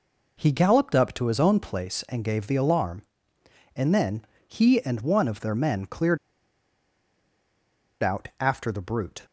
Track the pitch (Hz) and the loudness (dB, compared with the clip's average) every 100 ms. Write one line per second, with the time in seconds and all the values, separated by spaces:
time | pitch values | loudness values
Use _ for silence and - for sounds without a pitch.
0 | _ _ _ _ 156 135 180 247 - 135 | _ _ _ _ 0 4 4 4 4 2
1 | 127 - 120 113 170 208 - 92 90 - | 2 0 -2 2 2 2 0 -6 -6 -10
2 | - 123 110 107 104 135 143 170 92 92 | -8 -6 -4 -4 -2 -2 2 0 -2 -8
3 | _ _ _ _ _ _ _ - 139 202 | _ _ _ _ _ _ _ -4 0 2
4 | 110 107 - _ _ - 233 262 131 117 | 0 -4 -10 _ _ 2 4 4 0 -4
5 | 131 208 135 107 110 110 151 101 98 - | 0 0 0 -2 -4 0 0 -2 -6 -2
6 | 165 165 _ _ _ _ _ _ _ _ | 0 0 _ _ _ _ _ _ _ _
7 | _ _ _ _ _ _ _ _ _ _ | _ _ _ _ _ _ _ _ _ _
8 | 101 98 - _ 135 131 117 101 87 113 | -2 -2 -8 _ -2 -2 -6 -6 -6 -6
9 | 90 - - | -6 -12 -20